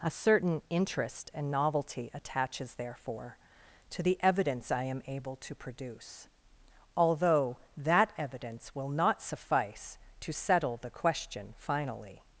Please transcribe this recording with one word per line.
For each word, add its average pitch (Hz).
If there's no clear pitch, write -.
A 165
certain 175
interest 165
and 143
novelty 139
attaches, 131
therefore, 120
to -
the 180
evidence 175
I 127
am 131
able 135
to -
produce, -
although 160
that 165
evidence 123
will 139
not 165
suffice -
to -
settle 151
the 120
question 113
finally. 117